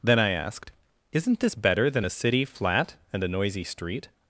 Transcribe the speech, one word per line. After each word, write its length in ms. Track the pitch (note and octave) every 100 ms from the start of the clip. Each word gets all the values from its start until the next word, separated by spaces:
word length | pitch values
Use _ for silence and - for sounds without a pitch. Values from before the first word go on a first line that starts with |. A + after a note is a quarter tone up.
Then 160 | A2+ A#2
I 120 | G#2
asked: 400 | F2 D2 - - - _ _ _
"Isn't 280 | D#3 A#3+ A#3+
this 160 | A#3+
better 380 | A2+ G#2 F#2+ C3+
than 160 | C3+
a 60 | F#2
city 340 | - A#2+ B2+ C3+
flat 500 | - F#2+ G2 E3 - _
and 100 | G2+
a 40 | F#2
noisy 360 | F#2+ G2+ G2
street? 460 | E2+ - E2+ G#2 - _